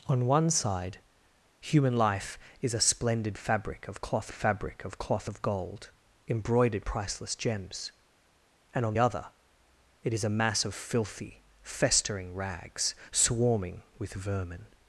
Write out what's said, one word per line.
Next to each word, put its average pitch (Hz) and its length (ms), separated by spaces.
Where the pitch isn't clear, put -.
On 127 180
one 151 240
side 92 480
human 135 360
life 104 440
is 117 140
a 113 60
splendid 110 580
fabric 104 500
of - 140
cloth - 320
fabric 101 520
of - 140
cloth - 300
of 101 160
gold 95 480
embroidered 117 580
priceless - 520
gems, 101 560
and 123 140
on 107 120
other 104 300
it 113 100
is 104 100
a 107 60
mass 110 340
of 104 100
filthy, - 720
festering 95 720
rags, 95 600
swarming 113 680
with 104 160
vermin. 95 540